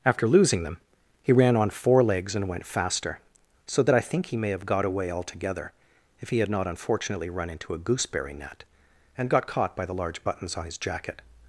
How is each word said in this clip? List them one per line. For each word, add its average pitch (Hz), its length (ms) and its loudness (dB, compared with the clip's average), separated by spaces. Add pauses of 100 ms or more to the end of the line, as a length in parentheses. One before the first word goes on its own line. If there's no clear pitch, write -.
After 120 220 2
losing 139 360 6
them, 78 160 -8 (420)
he - 100 2
ran 123 240 8
on 107 140 4
four 127 340 4
legs 98 320 0
and 101 120 -2
went 87 180 -6
faster, - 540 -4 (480)
so - 160 2
that 127 120 6
I 120 80 6
think 180 260 -4
he 123 100 -6
may 107 140 -2
have 95 140 -4
got 98 200 0
away 92 260 -2
altogether 90 640 -6 (480)
if - 80 -12
he 120 100 2
had 104 100 2
not 95 180 0
unfortunately 90 600 -4
run 87 200 -6
into 82 240 -10
a 80 60 -4
gooseberry 85 540 -2
net, 71 300 -14 (540)
and 123 120 -4
got 127 180 2
caught 104 280 -2
by 90 100 -4
the 92 100 -6
large 85 320 -6
buttons - 340 -6
on 82 80 -8
his 82 120 -12
jacket. - 460 -8 (260)